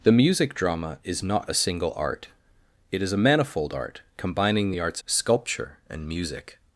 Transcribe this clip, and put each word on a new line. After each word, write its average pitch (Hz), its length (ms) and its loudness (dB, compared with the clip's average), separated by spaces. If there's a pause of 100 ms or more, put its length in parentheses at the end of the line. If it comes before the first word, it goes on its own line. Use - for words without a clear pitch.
The 110 80 8
Music 135 440 4
Drama 82 480 -4
is 90 180 -4
not 98 260 -2
a - 60 -4
single 85 420 -2
art. - 340 -6 (640)
It 95 120 -2
is 95 100 -2
a 101 40 0
manifold 131 540 2
art, - 300 -8 (160)
combining 101 540 0
the 90 100 -2
arts 85 260 -4
sculpture, - 720 -2 (100)
and 78 200 -10
music. 80 500 -8 (180)